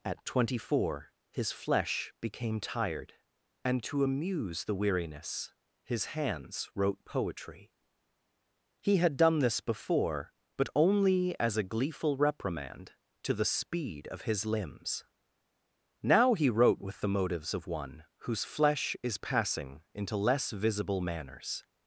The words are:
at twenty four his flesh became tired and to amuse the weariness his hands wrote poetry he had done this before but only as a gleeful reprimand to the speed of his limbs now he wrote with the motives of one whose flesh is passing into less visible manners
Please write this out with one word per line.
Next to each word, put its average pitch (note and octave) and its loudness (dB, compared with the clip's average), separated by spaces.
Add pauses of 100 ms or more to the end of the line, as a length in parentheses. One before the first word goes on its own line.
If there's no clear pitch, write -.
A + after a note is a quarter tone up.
at - -4
twenty A#2+ 2
four F2 -2 (180)
his A#2 -4
flesh - -2 (100)
became A2+ -4
tired F#2+ -4 (500)
and B2+ 0
to C#3+ 0
amuse C3+ -2
the G#2+ 0
weariness F2+ -2 (320)
his A#2 -2
hands G#2 -4
wrote G2 0
poetry F#2 -6 (1080)
he G3+ 4
had E3 4
done D#3+ 6
this B2 2
before F#2 0 (240)
but - 0
only F#3 4
as A2 0
a G#2 0
gleeful C3+ -2
reprimand F#2 -2 (300)
to C3 0
the G#2 0
speed G#2 -4
of - -8
his G#2+ -2
limbs G#2 -4 (960)
now G#3+ 6
he D#3 4
wrote A2 6
with F#2+ -6
the G#2 0
motives F#2 0
of F2 -4
one D2+ -6 (200)
whose A#2 -2
flesh - 0
is A#2+ -4
passing D#2+ -2 (120)
into G2+ -4
less A#2 2
visible G2+ 0
manners E2 -6 (220)